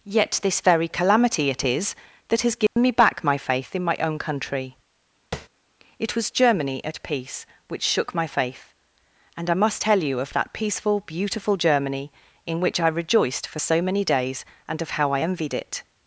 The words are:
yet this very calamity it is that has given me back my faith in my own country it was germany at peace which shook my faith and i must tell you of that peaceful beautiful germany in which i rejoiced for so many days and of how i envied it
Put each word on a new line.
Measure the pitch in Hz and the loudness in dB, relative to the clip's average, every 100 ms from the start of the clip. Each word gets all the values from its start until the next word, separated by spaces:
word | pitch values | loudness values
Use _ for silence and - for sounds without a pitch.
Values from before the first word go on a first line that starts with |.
yet | 202 214 - - | 0 0 0 0
this | 196 - | -2 2
very | 185 165 165 | 4 4 2
calamity | - 180 220 240 - 143 | 0 4 4 4 2 -2
it | 127 | 0
is | 135 131 202 - - - _ | 0 0 -4 -8 -20 -20 _
that | 226 | 0
has | 240 | 0
given | - 214 240 | 2 2 4
me | 247 | 2
back | 233 220 - | 6 4 4
my | 151 139 | 0 0
faith | - 131 131 | 0 -4 -2
in | 180 | -4
my | 175 - | -2 0
own | 160 151 | -2 -2
country | - 147 - 135 131 - _ _ _ _ _ - - _ _ _ - _ | -4 -6 -4 -6 -6 -14 _ _ _ _ _ -12 -12 _ _ _ -20 _
it | 220 233 | -4 -2
was | 220 | -2
germany | - 247 196 139 135 | 4 4 4 0 -4
at | 156 - | -6 -10
peace | - 143 127 - - _ _ | -6 -6 -6 -14 -16 _ _
which | - | -4
shook | - - - | -2 0 0
my | 175 160 | -2 -2
faith | - 127 127 - _ _ _ _ _ _ - | 0 -2 -6 -20 _ _ _ _ _ _ -6
and | 170 | -2
i | 175 | 2
must | 214 - | 2 0
tell | 220 208 | 2 2
you | 147 127 | 2 -2
of | 139 | -2
that | - - | -2 -4
peaceful | - 214 - 107 104 | -4 -4 -2 -2 -2
beautiful | - 160 196 208 214 190 | -2 -4 -2 -2 -2 2
germany | 165 143 139 135 143 _ _ _ - | 4 2 0 -4 -8 _ _ _ -6
in | 165 | 0
which | 175 - | 0 2
i | 165 | 0
rejoiced | 160 165 226 131 - - | 0 0 2 2 -2 -8
for | 156 | -6
so | - 165 | 0 2
many | 185 196 | 2 0
days | 190 135 127 131 - - - | 0 0 0 -6 -12 -20 -10
and | 160 | -6
of | 165 | -4
how | - 147 | -2 0
i | 139 | 0
envied | 165 175 151 | 0 -2 -2
it | 127 - - - _ | -4 -6 -12 -12 _